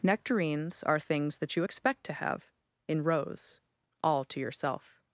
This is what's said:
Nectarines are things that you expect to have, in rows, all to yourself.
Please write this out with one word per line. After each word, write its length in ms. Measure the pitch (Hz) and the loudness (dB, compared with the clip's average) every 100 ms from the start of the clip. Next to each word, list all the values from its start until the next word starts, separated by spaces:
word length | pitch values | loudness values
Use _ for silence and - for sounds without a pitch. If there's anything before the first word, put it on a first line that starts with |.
Nectarines 760 | 190 214 - 233 160 147 160 - | 4 2 2 0 2 0 -4 -4
are 160 | - 151 | 0 0
things 380 | - 151 147 - | 2 0 0 -2
that 180 | 147 | -4
you 80 | 175 | -2
expect 420 | 180 - 254 269 - | -2 0 0 0 -8
to 80 | |
have, 380 | 190 - - - _ _ _ - | -4 -4 -4 -8 _ _ _ -4
in 160 | 156 | 0
rows, 560 | 156 160 - - - - _ _ _ _ | 2 0 -2 -10 -16 -20 _ _ _ _
all 220 | 160 143 135 | 2 2 0
to 140 | 139 | -6
yourself. 640 | 123 - 143 - - _ _ | -6 -2 -4 -4 -10 _ _